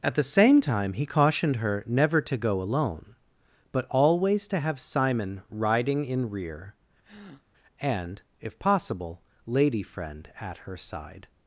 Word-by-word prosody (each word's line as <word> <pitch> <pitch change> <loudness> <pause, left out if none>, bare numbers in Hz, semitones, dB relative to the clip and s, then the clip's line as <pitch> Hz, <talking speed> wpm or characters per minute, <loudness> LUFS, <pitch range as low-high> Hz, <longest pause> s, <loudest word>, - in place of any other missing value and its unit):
At - - -1
the 150 - +3
same 210 - +7
time 100 - -1
he 145 +8 -3
cautioned 145 -1 +2
her 105 -2 -2
never 150 +6 +3
to 140 -2 -4
go 105 -5 -1
alone; 110 - -3 0.6
but 130 -1 -2
always 175 +9 +3
to 190 -3 -2
have 155 -2 -3
Simon 115 -9 -2
riding 115 +7 0
in 130 -2 -3
rear, 95 -1 -10 1.1
and, 100 -9 -4 0.2
if 110 - -12
possible, 90 - -1 0.2
lady 130 -3 +1
friend 80 -5 -12
at - - -10
her - - -13
side. - - -10
130 Hz, 140 wpm, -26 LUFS, 100-150 Hz, 1.1 s, same